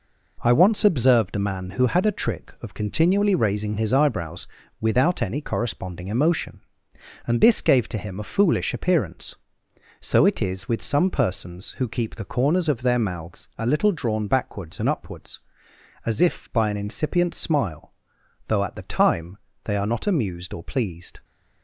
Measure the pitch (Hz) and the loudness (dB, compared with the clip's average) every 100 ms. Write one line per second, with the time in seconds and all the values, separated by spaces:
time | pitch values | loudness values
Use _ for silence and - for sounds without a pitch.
0 | _ _ _ - 120 123 196 208 202 151 | _ _ _ -2 2 4 4 6 4 4
1 | 131 120 101 101 101 95 92 - 127 180 | 4 4 2 -2 -2 -4 -6 0 2 2
2 | 202 - - 87 - - 92 - 104 - | 0 -2 -4 -4 -10 -12 -12 -6 -2 2
3 | 170 196 208 175 110 101 104 104 113 131 | 2 2 2 2 2 0 -2 0 2 2
4 | 147 98 80 85 - - - _ 110 113 | 2 0 -6 -8 -10 -12 -20 _ 0 2
5 | 151 - 95 123 - 101 120 - 92 90 | 2 0 -2 -4 -4 -2 -2 -4 -6 -6
6 | 92 113 160 170 - 90 _ _ _ - | -4 0 2 0 -6 -14 _ _ _ -20
7 | - - - 120 - - - 131 - 101 | -20 -10 -2 4 6 6 4 2 2 -6
8 | 104 95 104 - 196 104 - - - 175 | -6 -6 -4 2 2 2 -2 -2 0 0
9 | 85 - - - _ _ _ _ _ _ | 0 -4 -6 -6 _ _ _ _ _ _
10 | - 113 175 - 95 95 - 113 - 143 | 2 4 4 2 -2 -2 -2 0 2 2
11 | 185 - 104 - 90 87 - - 123 - | 2 2 2 2 -2 -4 -6 -4 -4 -2
12 | 113 - 104 - 139 180 156 120 123 123 | -4 -6 -6 0 2 2 0 0 0 0
13 | 104 87 82 - - - 117 147 208 170 | 0 -4 -6 -6 -6 -4 -2 2 0 0
14 | 117 107 104 131 - - 80 - 117 156 | -2 -2 0 -2 -2 -10 -8 -2 -2 -2
15 | - 85 - - _ _ _ - - - | -8 -10 -10 -10 _ _ _ -20 -20 -8
16 | - 101 117 - - 117 107 104 101 - | -2 2 2 0 -4 -2 0 -2 0 0
17 | 151 175 175 - - 151 98 76 - _ | 0 0 0 0 2 2 0 -6 -18 _
18 | _ _ _ _ - 104 98 - - - | _ _ _ _ -2 0 0 -6 -6 2
19 | 196 92 82 92 _ _ - 104 104 113 | 2 2 -6 -16 _ _ -4 -2 0 -2
20 | - 170 101 87 85 87 - 135 104 85 | 0 0 -2 -4 -8 -8 -4 -4 -4 -6
21 | - - _ _ _ _ | -10 -12 _ _ _ _